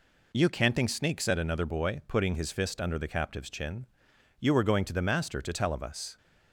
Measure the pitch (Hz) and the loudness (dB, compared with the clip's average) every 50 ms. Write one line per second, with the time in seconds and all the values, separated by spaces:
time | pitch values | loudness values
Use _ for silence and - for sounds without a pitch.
0 | _ _ _ _ _ _ - 117 147 135 - - 117 117 117 - 127 110 - - | _ _ _ _ _ _ 2 4 4 4 6 4 4 4 6 4 0 0 0 0
1 | 139 160 - - - - 92 85 82 80 82 80 87 76 80 78 82 90 117 147 | -2 -2 -2 0 0 2 2 2 2 0 0 0 0 -2 0 0 0 0 -2 -4
2 | - - - 110 98 92 90 82 82 - - - 95 90 - - 85 87 82 80 | -8 0 0 2 2 2 0 -2 -4 -4 -2 -2 -2 -2 -2 -4 -2 -2 -2 -2
3 | 76 78 - 85 76 - - 76 67 - - - 76 76 90 117 127 _ _ _ | -4 -2 -2 -4 -4 -4 -6 -12 -10 -10 -8 -6 -6 -6 -6 -8 -12 _ _ _
4 | _ _ _ _ _ _ _ _ - 135 151 127 107 101 107 101 95 - 85 92 | _ _ _ _ _ _ _ _ 0 4 4 4 4 4 4 2 2 0 -2 0
5 | 90 95 120 170 156 - - 69 - - 85 - 104 87 76 64 65 60 71 - | 0 2 0 0 -2 -4 -6 -6 -6 -6 -4 -2 -2 -2 -2 -4 -6 -10 -10 -10
6 | - - - _ _ _ _ _ _ _ | -12 -12 -14 _ _ _ _ _ _ _